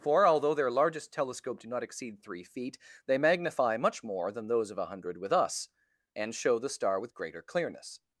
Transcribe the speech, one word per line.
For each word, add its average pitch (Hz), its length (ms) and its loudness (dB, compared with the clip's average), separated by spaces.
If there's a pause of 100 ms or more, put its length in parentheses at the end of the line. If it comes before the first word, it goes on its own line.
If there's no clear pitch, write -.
For, 165 260 6
although 151 260 4
their 139 180 2
largest 151 420 0
telescope 127 480 -6
do 113 80 -16
not 120 140 -4
exceed 110 380 -12
three 90 220 -10
feet, 131 340 -10 (280)
they 135 120 4
magnify 151 600 2
much 185 260 0
more 95 280 -2
than 107 160 -10
those 113 220 2
of 101 80 -8
a 92 100 -2
hundred 87 300 -8
with 95 140 -6
us, 160 380 0 (460)
and 110 200 -4
show 120 240 2
the 131 100 -4
star 95 300 0
with 120 140 -10
greater 82 280 -10
clearness. - 600 -6 (180)